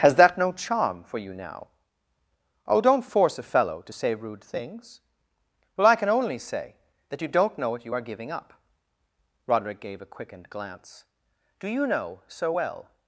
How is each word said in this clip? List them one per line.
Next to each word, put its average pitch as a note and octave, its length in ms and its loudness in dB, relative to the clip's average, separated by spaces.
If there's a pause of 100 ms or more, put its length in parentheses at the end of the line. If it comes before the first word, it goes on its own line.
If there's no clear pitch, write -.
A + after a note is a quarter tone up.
"Has C#3+ 140 6
that F3+ 200 8
no F#3 160 0
charm C#3+ 520 -2
for - 160 -8
you F#2+ 120 -10
now?" F#2 360 -12 (960)
"Oh, G#3+ 160 4
don't B3+ 220 4
force F#3 340 2
a B2 60 -10
fellow F2+ 400 2
to - 100 -16
say A#2 240 -2
rude G#2+ 260 -12
things!" - 600 -12 (720)
"Well, G3 100 2
I A3+ 120 8
can G#3 100 -2
only G#3 320 0
say - 380 -8 (320)
that - 120 -8
you D#3 60 -6
don't G3+ 300 0
know B2 120 -2
what A#2+ 140 -6
you A#2 120 -6
are A#2+ 160 -6
giving A2+ 220 -10
up." - 220 -12 (960)
Roderick G#2+ 340 0
gave G2 220 -12
a F#2+ 100 -20
quickened F#2 380 -16
glance. G2 540 -14 (540)
"Do F#3+ 80 -10
you C4 200 -2
know, F#2+ 400 -4
so E3 260 -4
well?" C#3+ 400 -6 (180)